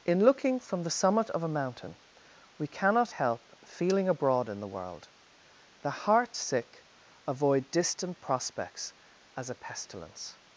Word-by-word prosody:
In 175 +4 +4
looking 265 -1 +5
from 190 -7 -4
the 170 - -3
summit 195 +7 +3
of - - -2
a - - 0
mountain 140 -6 -4 0.6
we 150 - -3
cannot 210 +9 +3
help 115 - -2
feeling 185 +2 +1
abroad 135 -8 +3
in 100 -1 -7
the 105 - -7
world. 90 -2 -10 0.7
The 145 +7 -5
heart 235 +3 +5
sick - - -3 0.4
avoid 140 -1 +2
distant 180 +1 0
prospects 130 -2 -4 0.4
as - - -7
a - - -6
pestilence." - - -10
170 Hz, 140 wpm, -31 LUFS, 130-200 Hz, 0.7 s, looking